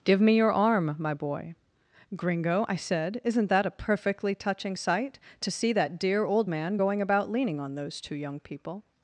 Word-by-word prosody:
Give 195 Hz, +1 st, +5 dB
me 220 Hz, 0 st, +8 dB
your 220 Hz, -1 st, +6 dB
arm, 200 Hz, -8 st, +3 dB
my 155 Hz, -2 st, -2 dB
boy." 150 Hz, +3 st, -6 dB, 0.6 s
"Gringo," 175 Hz, +3 st, 0 dB
I 195 Hz, -, -1 dB
said, 180 Hz, +5 st, -2 dB
"isn't 235 Hz, -2 st, +2 dB
that 195 Hz, +1 st, +4 dB
a 190 Hz, -, -2 dB
perfectly 200 Hz, +1 st, -1 dB
touching 195 Hz, -1 st, -4 dB
sight, 190 Hz, +10 st, -1 dB, 0.2 s
to 205 Hz, -, -2 dB
see 230 Hz, +6 st, 0 dB
that 180 Hz, -5 st, 0 dB
dear 195 Hz, +4 st, +1 dB
old 210 Hz, -1 st, +1 dB
man 170 Hz, +4 st, -2 dB
going 200 Hz, 0 st, +1 dB
about 200 Hz, 0 st, +2 dB
leaning 235 Hz, -, -1 dB
on 140 Hz, -1 st, -7 dB
those 145 Hz, 0 st, -7 dB
two 150 Hz, -, -9 dB
young 145 Hz, 0 st, -7 dB
people?" 165 Hz, +8 st, -12 dB
195 Hz, 195 wpm, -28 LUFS, 165-210 Hz, 0.6 s, me